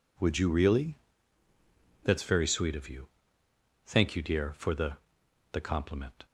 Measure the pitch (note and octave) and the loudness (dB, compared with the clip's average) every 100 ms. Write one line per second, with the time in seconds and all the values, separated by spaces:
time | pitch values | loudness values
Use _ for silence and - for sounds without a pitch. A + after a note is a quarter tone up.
0 | _ _ F2+ D#2 F#2 E2 F#2+ A#2 D#3+ D3 | _ _ 0 2 2 4 4 4 0 -10
1 | _ _ _ _ _ _ _ _ _ _ | _ _ _ _ _ _ _ _ _ _
2 | - G2 - F2+ D#2+ - E2+ D2+ C#2 C2 | 0 0 2 2 2 0 -2 -4 -10 -14
3 | C#2 _ _ _ _ _ _ _ - A2+ | -14 _ _ _ _ _ _ _ 0 2
4 | G2 F2 D2+ D#2 D2 D2+ - D#2+ D#2 D2+ | 2 0 -2 -2 -2 -4 -4 -2 -4 -6
5 | _ _ _ _ _ - - D#2+ C#2 C#2+ | _ _ _ _ _ -8 -4 -4 -4 -8
6 | C2+ _ - | -10 _ -20